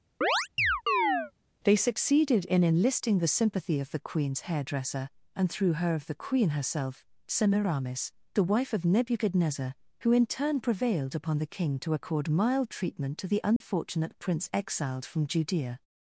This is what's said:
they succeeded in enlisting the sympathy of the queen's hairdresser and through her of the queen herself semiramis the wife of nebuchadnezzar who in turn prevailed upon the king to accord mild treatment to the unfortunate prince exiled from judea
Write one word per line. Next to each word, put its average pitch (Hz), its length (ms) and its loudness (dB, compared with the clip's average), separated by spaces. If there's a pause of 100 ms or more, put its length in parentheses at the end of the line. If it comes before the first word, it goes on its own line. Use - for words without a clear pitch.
(1600)
they 202 120 6
succeeded 254 720 2
in 180 180 4
enlisting 190 540 2
the 165 100 2
sympathy 185 500 0
of 139 140 -4
the 151 80 -4
queen's 143 400 -2
hairdresser 139 680 -4 (280)
and 185 120 2
through 180 260 0
her 170 200 0
of 147 120 -4
the 143 80 -4
queen 247 360 0
herself 139 560 -4 (220)
semiramis 180 800 0 (240)
the 196 80 4
wife 208 300 0
of 175 120 -2
nebuchadnezzar 175 920 0 (240)
who 233 100 2
in 240 160 6
turn 294 320 -2
prevailed 190 560 0
upon 156 240 0
the 151 80 0
king 143 320 -2
to 160 140 -2
accord 151 360 -2
mild 233 400 2
treatment 143 500 -4
to 180 100 -6
the 202 160 0
unfortunate - 760 -2
prince - 340 -4
exiled 135 520 -4
from 156 200 -2
judea 147 540 -2 (240)